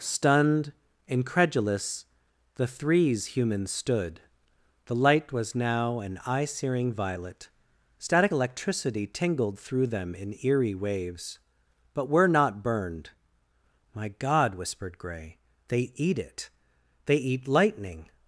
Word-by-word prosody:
Stunned, 145 +1 +3 0.3
incredulous, 125 - +1 0.5
the 125 - -1
threes 135 - +2
humans 105 -6 -1
stood. 95 - -2 0.6
The 120 - -4
light 145 +4 +5
was 115 -5 -3
now 120 0 0
an 95 -3 -9
eye 130 +3 0
searing 130 -4 -2
violet. 95 -4 -7 0.5
Static 175 +2 +4
electricity 130 - -2
tingled 115 - -1
through 130 0 -1
them 95 -7 -5
in 100 +3 -10
eerie 130 -5 +2
waves. 95 -3 -6 0.5
But 140 -3 -4
were 180 +5 +6
not 140 -10 +3
burned. 90 -9 -4 0.8
"My 105 0 -7
God," 135 +2 +2
whispered 90 0 -8
Gray. 80 -2 -12 0.3
"They 120 0 -1
eat 170 +8 0
it. - - -8 0.6
They 145 - +5
eat 130 -1 -3
lightning!" 100 - +1
120 Hz, 120 wpm, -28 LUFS, 100-145 Hz, 0.8 s, were